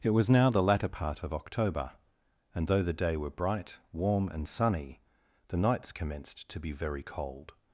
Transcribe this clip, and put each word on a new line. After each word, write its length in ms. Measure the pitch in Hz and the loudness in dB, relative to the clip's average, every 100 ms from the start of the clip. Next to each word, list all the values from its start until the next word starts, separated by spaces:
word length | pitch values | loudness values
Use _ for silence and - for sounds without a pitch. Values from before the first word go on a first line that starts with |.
It 80 | 113 | 4
was 200 | 110 110 | 4 6
now 180 | 127 131 | 6 6
the 140 | 104 | 4
latter 240 | 92 101 95 | 4 4 2
part 340 | - 76 73 | -4 -6 -4
of 100 | 76 | -6
October, 600 | 76 - - 107 78 65 - _ _ _ _ _ | -6 -6 -2 0 -2 -6 -10 _ _ _ _ _
and 120 | 87 80 | -4 2
though 140 | 98 | 2
the 100 | 87 | 2
day 240 | 80 87 | 0 0
were 140 | 80 73 | 0 -4
bright, 480 | - 90 104 82 - _ | -2 -2 -2 -6 -18 _
warm 360 | 80 98 101 95 | -2 2 2 0
and 180 | 80 78 | -4 -6
sunny, 560 | - 113 87 69 - _ _ _ _ _ | 0 0 0 -4 -16 _ _ _ _ _
the 100 | 87 | 0
nights 340 | 104 120 - | 2 0 -4
commenced 560 | - 73 73 67 - - | -6 -6 -6 -10 -14 -10
to 100 | - | -8
be 140 | 78 | -6
very 300 | 71 80 71 | -4 -4 -6
cold. 500 | - - 71 65 76 _ _ | -8 -8 -8 -10 -18 _ _